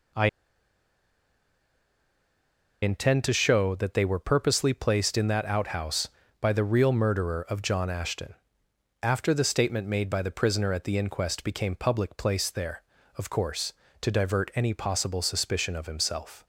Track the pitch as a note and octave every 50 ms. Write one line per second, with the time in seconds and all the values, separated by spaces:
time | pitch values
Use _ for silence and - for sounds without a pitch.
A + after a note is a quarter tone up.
0 | _ _ _ A2 G#2+ G#2+ _ _ _ _ _ _ _ _ _ _ _ _ _ _
1 | _ _ _ _ _ _ _ _ _ _ _ _ _ _ _ _ _ _ _ _
2 | _ _ _ _ _ _ _ _ _ _ _ _ _ _ _ _ G#2 G2+ G2 -
3 | - C3+ C3+ C3+ - - A#2+ - - - B2+ G#2+ G2 F#2+ F#2+ F#2 G#2 F#2+ _ G#2+
4 | G2+ F#2 F#2+ F2+ _ - C#3+ C#3+ - C#3+ C3+ - - C#3 B2+ _ - A#2+ G#2+ G#2
5 | G2+ - - A#2 G#2+ G#2+ G#2+ G#2+ G#2+ G2+ G#2 G#2 G2+ - - F2 D#2+ D#2 - -
6 | - - _ _ _ _ _ _ - A2 G#2 G#2+ G#2 G2+ A2+ A#2+ C3 C3+ B2+ A2+
7 | A2 G#2+ G#2 G2 F2+ E2+ E2 E2+ E2+ - G#2+ G2+ G2+ - G#2 F#2 F#2 F#2 F2+ F2
8 | E2+ - - - - - - _ _ _ _ _ _ _ _ _ _ _ _ _
9 | - A2+ B2+ - - D#3+ D#3 C#3+ C3+ - - - A#2+ - A#2 A2 G2 G2+ G#2+ G#2
10 | G#2 G2 G2+ G2 F#2 F#2+ - - - A2 G2 G#2+ G#2 G2 F#2+ F#2 - G#2 G2+ G2+
11 | G2+ G2+ - - F#2 E2 - - - G#2+ - - G#2+ G2 F2+ - - B2 A#2+ A2
12 | G2 - - - - G#2+ G2 F#2 - - - - F2 E2 - - _ _ _ _
13 | _ _ _ - G2 - - A2+ F#2 D2+ - - - - - _ _ _ _ _
14 | - A#2+ G#2+ G#2+ G2 F#2 G#2 G2 G2 - - A#2+ A#2+ A#2 G#2+ - - G2 F#2+ -
15 | - G2 F#2 F#2 F2 - - - - - G2 F2+ - - F2 D#2+ D#2+ - D#2+ D#2+
16 | - - E2 D2+ C#2+ - - - -